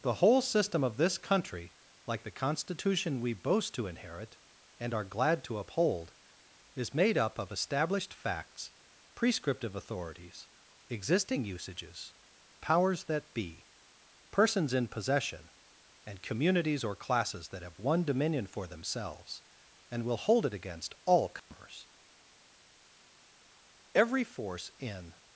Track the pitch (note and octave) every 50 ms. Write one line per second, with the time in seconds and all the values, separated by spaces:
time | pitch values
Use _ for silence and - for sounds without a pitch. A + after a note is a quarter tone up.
0 | - B2+ A2 - F3 G#3 B3 C4 B3 - - G#3+ G3+ G3+ - D#3 C3+ B2 A2+ A#2
1 | D#3 F#3 F#3 - - - G3 F#3+ - - - F2 E2+ F2 - - - - - -
2 | - - A#2 G#2 - G#2+ - - C3+ C#3 D#3+ - - - F3+ - - G3 G3 -
3 | - E3+ C#3 B2 A#2 B2 A#2 F#2+ - C3+ F3+ A3 G#3 - - - A2 F#2 E2+ D#2+
4 | - E2+ E2 F2 G#2+ - - - - - - - - - - - A#2 A#2+ A#2+ G#2+
5 | G#2 G2 G2 G#2 B2+ D3+ E3+ D#3 - - A#2 G#2 G2+ - - - E3+ D3+ G2+ E2+
6 | E2 - - - - - - - - - - - - - - B2+ B2 - - D3
7 | F#3 A3+ G3+ D3 A2+ A2 - - G2+ F2+ G2+ - - - C#3+ C#3 D#3 E3 F#3+ G3
8 | F#3 - - - - A2 F2+ E2 D#2 - - - - - - - - - - -
9 | - - - - A#3 B3 A3+ - - C#3+ B2+ - - G#2+ F#2+ G2 - - A2 F#2
10 | F2 E2 D#2+ - F2 F2 - - - - - - - - - - - - B2 G#2+
11 | F#2+ G2 E3+ G3+ - - F3+ D#3 A#2 G2+ F#2 F2 - - F2+ - E2+ E2 E2+ -
12 | - - - - - - - - - - - - - - D#3+ F3 F#3 F#3+ F#3 F3
13 | - - D#3 D3+ - - - A#2+ G2+ E2+ D#2+ - - - - - - - - -
14 | - - - - - - - - G#3+ A3 - G3 D#3+ C3 A#2+ B2+ B2 A2+ - A2
15 | F#2+ C3 C#3 C#3 - - F2+ D#2 D#2 E2 - - - - - - - - - -
16 | - G#2+ G2+ F#2+ - - A#2+ A2 C#3+ F3+ F#3+ F3+ D#3 D#3 D3+ C#3 B2 G#2+ G2+ -
17 | - - B2+ A#2+ A2 - - F2+ E2+ - - F#2 F2 F2 - - G#2 C3 D#3+ F3
18 | F3 C#3+ C3 B2+ D3 D#3+ D#3+ C3+ G#2 F#2 - A2 F#2+ F2 F2 D#2 - - - B2
19 | G#2+ F2 D2 - - - - - - - - - - - - - - - A#2+ A#2+
20 | A2+ A#2+ A#2+ A2 - - A3+ A#3+ E3 B2+ G2+ F#2 - F#2+ E2+ D#2+ - - - -
21 | - F3+ F3+ D#3+ G#2+ E2+ - - - - - - - - - - - - - -
22 | - - - - - - - - - - - - - - - - - - - -
23 | - - - - - - - - - - - - - - - - - - - -
24 | A3+ A3+ B3+ C4 A#3+ - - - A2+ G2 F2+ F2 - - - - C#3 A#2 G2+ F#2
25 | F2 F2 F2 - - - -